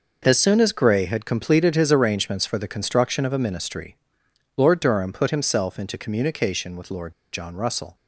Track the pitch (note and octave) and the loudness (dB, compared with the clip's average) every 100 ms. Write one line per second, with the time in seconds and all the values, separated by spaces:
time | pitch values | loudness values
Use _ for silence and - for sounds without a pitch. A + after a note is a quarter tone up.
0 | _ _ C3 B2+ - G#3+ A3 - A#2+ G2+ | _ _ 2 4 4 4 2 4 4 4
1 | F2+ A2 - A#2 - D#3+ E3+ D#3 D3+ C#3 | 0 -4 -2 -4 2 4 4 2 4 4
2 | A#2 G#2 - G2 - G#2+ G2+ G#2+ - B2 | 2 0 -4 -4 -4 -4 -6 -8 -2 0
3 | B2 - C3+ C3+ A#2 F2+ - E2+ D#2+ _ | 0 -2 -2 -2 -2 -4 -8 -10 -12 _
4 | _ _ _ _ _ - C#3 F3 C#3 G#2 | _ _ _ _ _ 2 4 4 2 2
5 | F#2 - C3+ D3+ - A2+ F#2 - G2 - | -2 -2 -2 0 0 -2 -2 -6 -10 -8
6 | - G#2+ D3 - A2 F2+ F#2 F2 F2+ F#2 | -6 -4 -4 -2 -2 -2 -8 -12 -10 -10
7 | E2+ _ _ - E2+ F2 A#2+ - - _ | -10 _ _ -12 -10 -6 -4 -4 -12 _